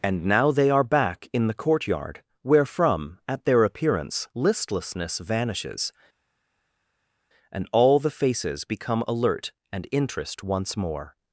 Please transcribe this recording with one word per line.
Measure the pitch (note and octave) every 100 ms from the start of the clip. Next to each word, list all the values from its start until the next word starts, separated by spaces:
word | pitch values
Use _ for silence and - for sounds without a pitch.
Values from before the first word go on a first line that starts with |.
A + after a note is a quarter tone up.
And | G2 F#2
now | F2+ G#2 C#3+
they | C#3 C#3
are | C#3
back | C3 D3 G#2 F2+ -
in | B2 A2+
the |
courtyard | A2 D#3 D#3 - D#2+ - - _ _
wherefrom, | B2+ D3 C#3 - E3 E2+ D2+ F2 -
at | C3
their | - B2
appearance, | G#2+ - D#3 F#2+ C#2+ - -
listlessness | A#2 D#3+ A3 - F#2+ - F2+ E2+ -
vanishes, | F#2 A2 A#2+ F#2+ C2 G1+ - _ _ _ _ _ _ _ _ _ _ _ _ _ _ _ _
and | F2+ F#2
all | A2+ B2 C#3+
the | D3
faces | - C3+ A#2+ E2+ D2
become | - A2 - A2+ A#2
alert | A#2 A#2+ - - _ _
and | G2 E2+
interest | C#3 C#3 - C#2+ -
once | F#2+ F#2+ G2 G#2+
more. | F2 D2+ D2+ _ _